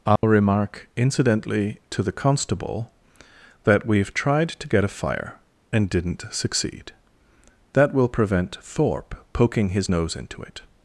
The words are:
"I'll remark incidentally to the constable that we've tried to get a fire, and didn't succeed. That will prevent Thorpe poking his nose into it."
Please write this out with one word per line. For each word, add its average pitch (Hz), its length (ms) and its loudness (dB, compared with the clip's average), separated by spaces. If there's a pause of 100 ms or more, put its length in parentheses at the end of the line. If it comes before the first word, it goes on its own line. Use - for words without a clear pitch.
"I'll 107 220 2
remark 104 680 2
incidentally 110 840 0 (120)
to - 100 -4
the 95 100 0
constable - 840 -2 (680)
that 104 220 4
we've 104 280 2
tried 151 360 0
to - 180 -12
get 101 160 2
a 101 40 0
fire, - 520 -6 (320)
and 107 180 2
didn't 87 420 -2
succeed. - 640 -6 (800)
That 143 200 4
will 127 160 2
prevent 95 520 0
Thorpe - 540 -4 (180)
poking 113 380 2
his 95 200 -2
nose 82 280 -2
into - 260 -14
it." - 200 -18 (220)